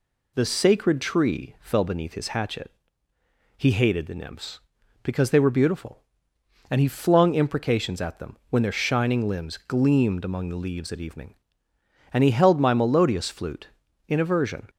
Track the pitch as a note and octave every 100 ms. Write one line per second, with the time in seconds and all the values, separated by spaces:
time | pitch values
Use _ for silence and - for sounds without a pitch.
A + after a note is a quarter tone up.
0 | _ _ _ - A#2+ - F3+ G#3 - D3
1 | - F3 C#3 D#2 B1+ - - A2+ F#2+ F2
2 | D#2+ - - A2+ G#2+ - - _ _ _
3 | _ _ _ _ _ _ C3+ F#2+ A#2+ E2+
4 | D#2+ F2 D2 - - - _ _ _ _
5 | - C3 B2+ D3 C#3 B2 C#3+ F#3 - -
6 | _ _ _ _ _ _ _ C3 C#3 -
7 | - E3+ F3 D3+ D3 D3 - A#2 - F2+
8 | E2+ - - - _ B2 A2 - - B2+
9 | A#2+ B2 G#2+ F#2 D#2+ - - B2+ C3+ C#3+
10 | A#2 F#2 F#2 F#2 F2+ F2+ F#2 E2+ D#2+ E2
11 | E2 D#2 C2+ _ _ _ _ _ _ _
12 | _ B2 C#3 A#2+ F#3 D#3 C3+ A#2 A#2 D3
13 | F3 F#2 - - E2+ - - _ _ _
14 | _ D3+ E3 F3+ B2 - -